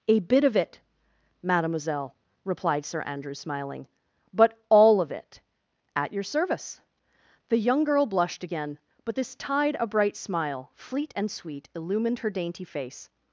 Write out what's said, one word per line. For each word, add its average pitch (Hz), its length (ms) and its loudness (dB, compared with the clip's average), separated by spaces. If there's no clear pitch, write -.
"A 220 120 4
bit 247 240 2
of 247 120 2
it, - 240 -2
Mademoiselle," 165 720 -2
replied 165 420 -2
Sir 165 180 -6
Andrew, 143 320 -8
smiling, 139 520 -8
"but 220 240 4
all 214 320 8
of 156 120 -2
it, - 300 -14
at 143 160 -2
your 196 120 -6
service." 302 580 -4
The 233 100 2
young 247 240 2
girl 285 240 2
blushed 185 360 -2
again, 151 360 -6
but 226 120 -4
this 262 200 -4
tide 294 460 -2
a 233 60 0
bright 208 280 2
smile, 147 600 -4
fleet - 420 -6
and 202 140 -2
sweet, 143 440 -10
illumined 220 460 -2
her 220 100 -2
dainty 175 340 -6
face. - 440 -10